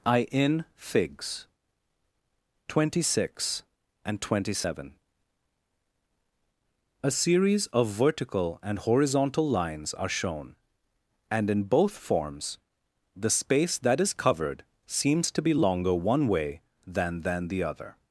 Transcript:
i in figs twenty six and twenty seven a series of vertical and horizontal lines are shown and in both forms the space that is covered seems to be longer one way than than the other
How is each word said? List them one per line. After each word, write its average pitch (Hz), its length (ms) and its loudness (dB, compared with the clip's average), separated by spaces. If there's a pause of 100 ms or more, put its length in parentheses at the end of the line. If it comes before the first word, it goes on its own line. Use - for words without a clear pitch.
i 120 260 4
in 143 340 0 (100)
figs - 680 -4 (1200)
twenty 156 640 2
six - 320 -6 (420)
and 104 160 -4
twenty 101 420 -2
seven 73 360 -6 (2000)
a 139 80 0
series 196 560 2
of 117 200 2
vertical 104 760 0
and 101 180 -6
horizontal 139 680 2
lines 82 440 -2
are 92 160 -4
shown 76 460 -6 (760)
and 107 180 0
in 104 140 2
both 156 300 2
forms 76 640 -4 (560)
the 104 160 -2
space - 480 0
that 123 200 2
is 190 140 0
covered 78 520 -2 (200)
seems 156 460 0
to - 100 -2
be 160 140 2
longer 92 400 4
one 117 320 2
way 78 340 0 (240)
than 87 380 -2
than 90 240 -2
the 90 160 -2
other 78 340 -8 (140)